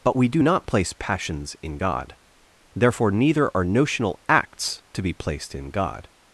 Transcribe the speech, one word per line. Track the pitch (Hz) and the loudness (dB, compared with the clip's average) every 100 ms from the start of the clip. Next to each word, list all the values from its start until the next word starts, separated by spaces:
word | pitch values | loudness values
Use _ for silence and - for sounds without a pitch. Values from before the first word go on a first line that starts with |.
But | 127 131 | 2 2
we | 123 | 2
do | 156 | 4
not | 147 185 - | 2 2 0
place | 110 90 - | 0 0 -6
passions | - 95 - 76 71 - | -6 -4 -4 -6 -8 -10
in | 78 71 | -10 -4
God. | 92 65 65 - _ _ _ _ _ | -4 -4 -8 -18 _ _ _ _ _
Therefore | 101 120 - 110 | 2 2 4 2
neither | 101 143 151 143 | 4 2 2 2
are | 92 | 2
notional | 90 110 147 - 107 76 - | 2 2 2 0 -2 -4 2
acts | 156 - - - - _ | 2 2 -8 -8 -10 _
to | - | -4
be | 92 | -4
placed | 78 - 73 - | -4 -6 -6 -8
in | 69 69 | -12 -6
God. | 87 95 - - _ _ | -4 -4 -6 -18 _ _